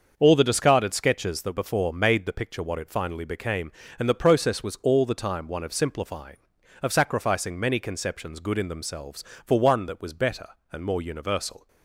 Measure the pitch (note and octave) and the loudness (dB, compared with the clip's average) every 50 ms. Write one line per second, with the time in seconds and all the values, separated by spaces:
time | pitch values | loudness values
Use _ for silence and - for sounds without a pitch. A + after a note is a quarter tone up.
0 | _ _ _ _ D3+ D3+ D#3+ C#3 C3+ B2 A#2 - - C#3+ C#3 B2+ G#2+ G2 - - | _ _ _ _ 8 8 8 8 6 2 2 4 6 6 6 6 4 2 -4 0
1 | - C3+ B2 - - F#2+ D#2+ - - G2 F2 G2+ G2 - - G#2 F#2 E2+ E2 F2+ | 0 0 0 2 -2 -4 -4 -4 -6 -6 -4 -4 -4 -2 0 0 0 0 0 2
2 | G#2 A2 A#2 G#2+ F#2 F2+ - - A2+ _ - - E2+ D#2+ E2+ D#2+ D#2 _ - A2 | 2 4 4 2 0 -4 -6 -6 -10 _ -8 -8 -6 -6 -6 -6 -8 _ -4 -4
3 | F#2 F2 E2+ E2 E2 D#2+ F2 - - A#2 G#2+ F#2 E2 D#2 _ - - - - - | -4 -2 -4 -8 -6 -8 -8 -6 -4 -4 -4 -4 -4 -8 _ -20 -20 -20 -8 -4
4 | A#2+ A#2+ B2 - - E3 E3 D3 - C3 G#2 - - G#2 - _ - C3 C3 C3+ | 0 0 0 4 6 4 4 6 4 -2 -2 -2 -6 -8 -10 _ 2 4 4 4
5 | C3 A#2+ A#2 - - G2+ F#2 E2 D#2+ D#2+ F2 F2 E2 D#2+ - - D3+ C3+ _ - | 4 2 -2 -4 -4 -4 -4 -4 -6 -6 -8 -6 -6 -6 -2 -2 -2 -2 _ -6
6 | F#2 - - D#2 C#2 C2+ D#2 _ _ _ _ _ _ _ - - - B2+ - D#3+ | -8 -6 -8 -12 -12 -16 -20 _ _ _ _ _ _ _ -12 -6 -4 0 2 2
7 | D3 - - A#2+ - A2+ G2 F2+ - G2+ F2 F2+ G#2+ B2+ C3 A2 - A2 F#2 - | 2 2 0 -2 0 0 0 0 -2 -8 -6 -4 -2 -2 -2 -2 -4 -6 -8 -4
8 | - F#2+ - - - E2 D#2 D#2 E2+ G#2 G#2 G#2+ G2 F2 E2 D#2+ D#2 - - D#2 | -4 -6 -6 -6 -12 -12 -12 -8 -4 -2 -2 -2 -2 -4 -6 -8 -8 -8 -10 -10
9 | C#2+ C#2 - - - - - - _ - C3 A2+ A#2 C3+ C3 A2+ F#2+ E2 F#2+ - | -12 -14 -14 -16 -18 -18 -20 -20 _ 2 2 4 6 4 4 4 0 -6 -8 -8
10 | - E2+ D#2+ D#2+ B2+ B2 - - - - - _ _ _ - D#2+ F2 G2+ F#2+ F2+ | -10 -12 -4 -2 -2 -2 -2 -6 -16 -18 -20 _ _ _ -12 -6 -4 -2 -2 -2
11 | E2 E2+ D#2+ D#2 D2+ G2 G2+ F2+ - - - - _ _ _ _ | -4 -6 -10 -8 -4 -4 -4 -4 -4 -8 -12 -14 _ _ _ _